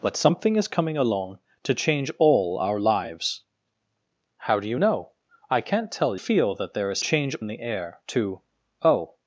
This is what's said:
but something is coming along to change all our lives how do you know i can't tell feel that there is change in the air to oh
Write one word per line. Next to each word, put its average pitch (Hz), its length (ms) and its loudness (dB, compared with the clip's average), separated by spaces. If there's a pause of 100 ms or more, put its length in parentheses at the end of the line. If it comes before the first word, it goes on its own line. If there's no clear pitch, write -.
but - 160 -2
something 175 380 2
is 214 120 0
coming 160 300 -2
along 98 420 -2 (240)
to 135 100 0
change 143 440 0
all 101 400 4
our 104 220 0
lives 95 640 0 (920)
how 110 220 0
do 101 80 -6
you 117 120 -4
know 165 320 0 (400)
i 123 120 2
can't 214 300 -2
tell 120 240 0
feel 120 420 0
that 95 180 -6
there 101 160 -2
is 95 100 -4
change 143 400 -2
in 110 80 -8
the 107 140 -8
air 101 480 -6
to 101 320 -2 (420)
oh 123 320 2 (140)